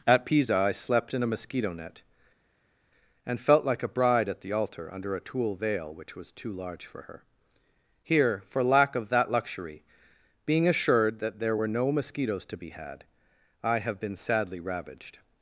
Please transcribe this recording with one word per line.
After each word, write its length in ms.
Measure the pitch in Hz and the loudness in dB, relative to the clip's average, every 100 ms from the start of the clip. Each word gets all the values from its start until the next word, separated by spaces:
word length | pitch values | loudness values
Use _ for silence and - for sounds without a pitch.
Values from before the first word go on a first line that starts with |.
| - | 8
At 180 | 123 | 6
Pisa 300 | - 151 123 | 6 2 4
I 160 | 95 101 | 4 2
slept 420 | 95 - 120 - | 0 2 2 2
in 100 | 127 | -2
a 40 | 120 | -2
mosquito 460 | 110 - 131 104 | -2 -4 -2 -2
net, 280 | 85 82 - _ _ _ _ _ _ _ _ _ _ _ _ | -4 -12 -14 _ _ _ _ _ _ _ _ _ _ _ _
and 160 | - 120 | -8 -2
felt 240 | - 151 | 4 4
like 180 | 139 120 | 4 -2
a 60 | 117 | -4
bride 400 | - 123 120 101 | 0 4 4 0
at 120 | 92 | -4
the 120 | 95 | -4
altar 400 | 107 107 - 85 | -4 -4 -6 -10
under 220 | 92 98 | -8 -6
a 60 | 95 | -6
tulle 340 | - 127 113 | -4 -2 -2
veil 400 | 92 107 101 78 | -2 -2 -4 -6
which 200 | 80 - | -12 -14
was 180 | - 85 | -14 -16
too 200 | - 117 | -12 -10
large 340 | 92 90 87 - | -8 -8 -10 -14
for 160 | 80 | -16
her. 220 | - - _ _ _ _ _ _ _ _ | -16 -18 _ _ _ _ _ _ _ _
Here, 400 | - 160 127 98 - | 0 4 4 0 -4
for 160 | 131 | -2
lack 320 | 127 139 139 | 4 4 4
of 140 | 127 104 | 0 2
that 220 | 123 113 | 2 2
luxury, 540 | 117 - - 82 76 _ _ _ _ _ _ | -2 -2 -10 -10 -14 _ _ _ _ _ _
being 220 | - 160 170 | -2 2 2
assured 520 | 165 - 120 110 110 | 2 4 4 4 0
that 180 | 110 98 | -8 -4
there 180 | 113 | -2
were 140 | 110 110 | 0 0
no 240 | 113 131 | 0 0
mosquitoes 540 | 147 - - 123 98 - | 0 -4 -4 -2 -4 -6
to 120 | 92 | -12
be 120 | 82 | -12
had, 340 | - 73 69 - _ _ _ _ _ | -12 -14 -14 -20 _ _ _ _ _
I 160 | 113 117 | -2 -2
have 200 | 104 98 | -2 -4
been 160 | 104 98 | -6 -6
sadly 440 | - 113 98 90 | -2 -2 -2 -6
ravaged. 600 | 85 90 71 65 - - _ _ | -6 -6 -8 -16 -20 -20 _ _